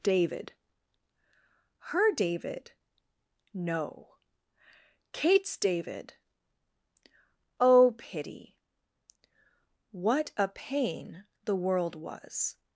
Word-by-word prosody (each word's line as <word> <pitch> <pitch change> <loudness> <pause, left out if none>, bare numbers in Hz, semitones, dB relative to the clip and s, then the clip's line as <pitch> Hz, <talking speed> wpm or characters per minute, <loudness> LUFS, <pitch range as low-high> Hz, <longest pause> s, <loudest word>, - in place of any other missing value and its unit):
David, 185 -4 0 1.2
her 420 +5 +2
David, 180 - -4 0.8
no, 165 -5 -6 1.0
Kate's 385 +4 +3
David! 175 -4 -3 1.4
Oh, 250 0 +8
pity! 230 - -11 1.3
What 225 +11 0
a 200 -1 +2
pain 205 -4 -5 0.2
the 205 - 0
world 180 -2 -1
was! 155 0 -5
200 Hz, 65 wpm, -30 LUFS, 175-265 Hz, 1.4 s, Oh